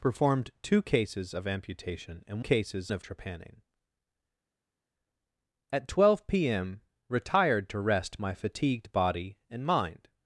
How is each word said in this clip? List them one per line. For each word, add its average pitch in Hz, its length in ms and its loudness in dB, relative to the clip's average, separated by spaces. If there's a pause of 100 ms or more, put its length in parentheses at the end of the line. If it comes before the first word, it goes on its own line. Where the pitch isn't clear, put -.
Performed 135 480 2 (140)
two 208 180 4
cases 101 500 0
of 95 140 -6
amputation 90 800 -6
and 104 160 -6
cases 107 520 0
of 95 120 -4
trepanning. - 640 -14 (2000)
At 135 160 -4
twelve 202 400 4
P 180 180 2
M 95 340 0 (280)
retired 123 640 2
to 104 100 -4
rest 101 400 0
my 98 120 -2
fatigued 123 600 -2
body 92 440 0 (140)
and 123 160 -8
mind." 117 420 -2 (160)